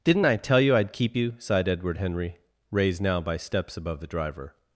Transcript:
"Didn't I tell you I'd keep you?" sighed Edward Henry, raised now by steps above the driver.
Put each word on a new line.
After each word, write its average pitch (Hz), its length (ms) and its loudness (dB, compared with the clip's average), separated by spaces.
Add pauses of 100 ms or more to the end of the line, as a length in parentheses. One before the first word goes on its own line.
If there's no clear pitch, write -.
"Didn't 175 220 4
I 127 120 4
tell 127 240 2
you 135 160 4
I'd 104 160 2
keep 120 260 -2
you?" 117 240 -2
sighed 95 280 0
Edward 87 300 -2
Henry, 87 400 -4 (320)
raised 98 320 0
now 95 200 0
by 82 160 -4
steps - 400 -6
above 80 240 -8
the 80 60 -12
driver. 76 500 -8 (180)